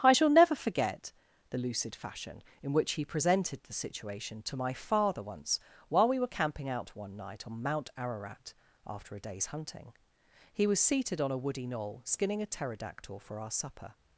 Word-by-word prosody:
I 260 0 +11
shall 305 +4 +7
never 325 +1 +10
forget - - -2 0.4
the - - -3
lucid 125 -2 -2
fashion - - -10 0.2
in 140 - -4
which 155 +2 +3
he 150 - -2
presented 170 0 +1
the - - -16
situation 110 +1 -6
to - - -4
my 130 0 -2
father 205 - +1
once 95 -8 -2 0.3
while 220 - +7
we 260 +1 +1
were 250 - +2
camping 150 - -2
out 125 -2 -5
one 100 -1 -11
night 100 -1 -11
on 115 0 -9
Mount 145 -1 -2
Ararat, 115 -5 -8 0.3
after - - -11
a - - -10
day's 100 -2 -3
hunting. 155 +1 -10 0.6
He 205 -1 +3
was 200 -2 +3
seated 260 - +4
on 135 -2 +1
a - - -1
woody 135 -1 -4
knoll 110 -2 -6
skinning 205 +7 0
a 210 - -3
pterodactyl 125 - -7
for 105 +1 -11
our 110 0 -9
supper. 110 - -4
135 Hz, 185 wpm, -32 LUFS, -, 0.6 s, I